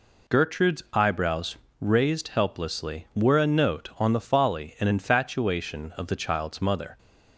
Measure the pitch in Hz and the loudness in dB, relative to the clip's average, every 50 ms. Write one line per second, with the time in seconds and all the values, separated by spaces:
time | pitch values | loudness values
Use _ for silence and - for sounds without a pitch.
0 | _ _ _ _ _ _ - 131 160 156 - - 185 180 156 - - _ - 107 | _ _ _ _ _ _ 2 2 2 2 2 2 2 2 2 0 -10 _ 0 2
1 | 104 104 92 85 87 85 80 82 87 - - - _ _ _ _ 95 101 107 117 | 2 2 2 0 0 0 0 -2 -6 -8 -12 -14 _ _ _ _ 0 2 2 4
2 | 135 147 160 156 - - - 117 104 95 - - 82 78 - - - 78 76 80 | 4 2 -2 -4 -8 -4 0 0 0 0 -2 -6 -6 -6 -6 -8 -8 -8 -8 -10
3 | 82 _ _ 104 110 127 143 151 151 147 151 156 147 107 80 73 _ - - - | -12 _ _ 2 2 4 4 4 4 2 2 2 2 2 0 -4 _ -16 -4 0
4 | 110 110 113 113 - - - 139 139 120 90 78 76 82 - - 104 101 101 98 | 0 2 2 0 0 0 2 2 2 2 0 -4 -8 -12 -6 -2 0 2 2 0
5 | - - 123 123 135 - - 135 117 101 90 87 - - - 76 76 80 - - | 2 2 0 0 0 -2 -4 -2 0 0 0 -2 -4 -8 -10 -10 -10 -10 -8 -10
6 | 90 - 95 - - - 82 78 80 - - - 98 98 101 85 - - - _ | -6 -6 -4 -6 -2 -4 -2 -2 -4 -6 -6 -4 -2 -2 -2 -2 -6 -12 -14 _
7 | _ _ _ _ _ _ _ | _ _ _ _ _ _ _